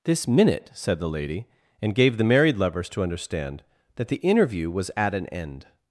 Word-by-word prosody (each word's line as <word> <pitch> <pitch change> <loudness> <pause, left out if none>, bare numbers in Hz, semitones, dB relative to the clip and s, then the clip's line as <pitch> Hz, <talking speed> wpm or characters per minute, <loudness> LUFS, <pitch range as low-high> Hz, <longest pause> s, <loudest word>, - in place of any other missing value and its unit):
"This 165 -2 0
minute," 120 +1 +3
said - - -3
the 85 - -4
lady, 75 +8 -7 0.3
and 105 -1 -2
gave 130 -2 +5
the 110 - +1
married 140 +7 +5
lovers 90 -2 -2
to 100 - -4
understand 85 -5 -6 0.3
that 120 - -5
the 140 - -3
interview 170 - +2
was 95 +1 -5
at 105 -1 0
an 95 -4 -4
end. 75 -6 -11
100 Hz, 195 wpm, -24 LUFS, 85-125 Hz, 0.3 s, gave